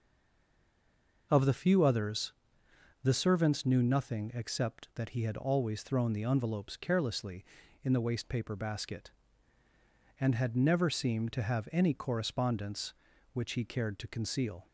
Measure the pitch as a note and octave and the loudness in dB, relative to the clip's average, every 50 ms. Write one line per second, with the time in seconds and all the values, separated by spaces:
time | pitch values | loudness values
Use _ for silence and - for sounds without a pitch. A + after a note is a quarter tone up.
0 | _ _ _ _ _ _ _ _ _ _ _ _ _ _ _ _ _ _ _ _ | _ _ _ _ _ _ _ _ _ _ _ _ _ _ _ _ _ _ _ _
1 | _ _ _ _ _ _ D#3 C#3 C3+ C3+ B2+ - - F3+ F#3+ F#3+ D#3+ C#3 A#2+ A2+ | _ _ _ _ _ _ 4 4 4 4 0 2 4 4 6 8 6 6 4 2
2 | G#2 G#2 G#2+ - - - _ _ _ _ _ _ _ _ _ _ - - _ _ | -2 -2 -4 -6 -8 -8 _ _ _ _ _ _ _ _ _ _ -20 -20 _ _
3 | - C3 B2+ - - F#3 F#3 E3+ E3+ D#3 C#3+ - - B2+ C3 B2+ B2 A#2+ C3+ C#3 | 2 2 2 4 4 2 4 6 4 4 4 2 2 2 4 4 4 4 2 0
4 | - - A#2 G#2+ G#2 A2 A#2 A#2+ A2 - - - B2+ A2+ _ - - _ _ - | 0 -2 -4 -4 -4 -6 -6 -8 -8 -6 -4 -2 -2 -2 _ -10 -20 _ _ -8
5 | A2+ - - A#2+ A2 A2 G2+ - - C3+ C#3 C#3 B2 A2 A2 G#2+ - - C3+ B2+ | -8 -6 -4 -4 -4 -4 -4 -4 -2 0 0 0 0 -2 -4 -6 -4 -2 0 0
6 | A#2+ A#2 G#2+ G#2 G#2+ A#2+ C3+ C#3 A#2+ A2+ A2 G#2 G2+ - - - - - F3+ F#3 | 2 0 0 0 0 2 0 2 0 0 -4 -4 -6 -10 -14 -10 -4 0 0 0
7 | D#3 A#2 - - - G2+ F2+ F#2 - _ - - - _ _ _ - C3+ B2+ B2+ | 0 -2 -4 -6 -8 -8 -10 -12 -14 _ -20 -20 -20 _ _ _ 0 0 2 2
8 | A#2 A#2 A#2+ A2+ - _ - A#2+ A2 - G#2+ F#2 A2 G#2+ G#2+ G2 - - G2+ F2 | 2 0 -2 -2 -4 _ -4 -4 -4 -4 -6 -6 -6 -6 -6 -6 -8 -8 -10 -12
9 | _ - _ _ _ _ _ _ _ _ _ _ _ _ _ _ _ _ _ _ | _ -18 _ _ _ _ _ _ _ _ _ _ _ _ _ _ _ _ _ _
10 | _ _ _ _ C3+ C3+ B2+ A2 C3 A#2+ A2+ B2 C3 D3+ F3 E3+ F3+ D#3 - - | _ _ _ _ 0 0 2 2 0 0 2 2 4 4 4 4 2 0 0 0
11 | - B2+ A2+ A2 A2+ A2+ - C3 G#2+ A2 B2 A2+ A2 - - E3+ F#3 F3 C3 _ | -2 -2 0 0 -2 -2 -4 -4 -2 -2 -2 -4 -4 -2 0 2 2 2 0 _
12 | - - A#2+ A2+ A2 - - - B2+ B2 A#2 G2 G2+ G2+ G#2 - - - - _ | -4 -4 -4 -2 -4 -4 -2 -2 0 0 0 -2 -4 -6 -6 -8 -10 -10 -12 _
13 | _ _ _ _ _ _ _ B2 A#2 - - B2+ A2 - - C3 A#2 G#2+ G2+ - | _ _ _ _ _ _ _ -6 -6 -4 -4 -4 -4 -4 -4 -4 -2 -4 -4 -8
14 | - - - A2+ A2 - - C#3 B2+ G#2+ F#2 F2 - _ | -12 -10 -6 -6 -6 -4 -2 -4 -4 -4 -6 -10 -16 _